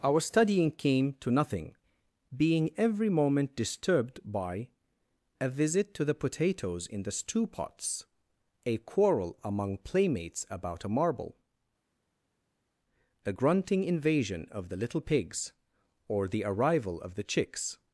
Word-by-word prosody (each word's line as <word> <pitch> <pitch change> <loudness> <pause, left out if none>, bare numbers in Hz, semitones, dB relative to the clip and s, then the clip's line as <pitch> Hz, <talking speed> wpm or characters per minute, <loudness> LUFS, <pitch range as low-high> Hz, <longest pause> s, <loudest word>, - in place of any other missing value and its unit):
Our 140 +4 +5
studying 185 -2 +5
came 140 -3 +2
to - - -4
nothing, 120 - 0 0.6
being 160 +3 +3
every 220 -1 +2
moment 140 -5 +3
disturbed 125 - 0
by 100 +2 -5 0.7
a 130 - +1
visit 155 +9 +1
to 150 - -1
the 150 - +3
potatoes 140 - -2
in 100 -3 -7
the 100 - -5
stew 225 - 0
pots, 205 - -5 0.6
a 115 -2 +1
quarrel 115 - +2
among 100 -2 -3
playmates 140 - 0
about - - -8
a - - -5
marble, - - 0 1.9
the 100 - -3
grunting 185 - +3
invasion 150 - +1
of 100 -5 -9
the 90 - -7
little 120 - -2
Pigs 150 -1 -1 0.6
or 100 -2 0
the 105 +3 -2
arrival 100 - +1
of 90 +1 -12
the 105 - -3
Chicks. - - -2
135 Hz, 130 wpm, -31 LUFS, 100-165 Hz, 1.9 s, Our